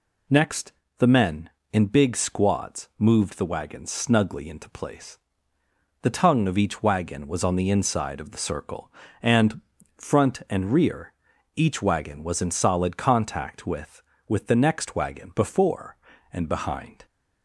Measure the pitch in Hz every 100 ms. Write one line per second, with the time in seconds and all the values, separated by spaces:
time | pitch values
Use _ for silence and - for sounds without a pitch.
0 | _ _ _ 139 156 - - _ _ _
1 | 123 127 95 78 82 _ _ 107 101 143
2 | 135 104 - - 101 69 55 - - _
3 | 107 113 95 - 90 82 78 - 76 -
4 | - 113 92 - 76 78 - - - 50
5 | - - _ _ _ _ _ _ _ _
6 | 120 - 180 135 95 92 101 - 107 95
7 | 82 71 71 87 92 90 92 101 90 85
8 | 71 71 73 - - 73 - - - -
9 | - _ 117 117 110 - _ _ _ _
10 | - 147 135 - - 98 92 147 123 73
11 | 85 _ _ _ _ - 160 - 98 82
12 | 73 73 82 85 90 - 107 90 87 -
13 | - 120 107 82 69 - - 76 - -
14 | _ _ _ 104 - 120 147 - - -
15 | 71 69 - - - - 190 - - -
16 | _ _ _ 90 78 85 - 71 - _
17 | - _ _ _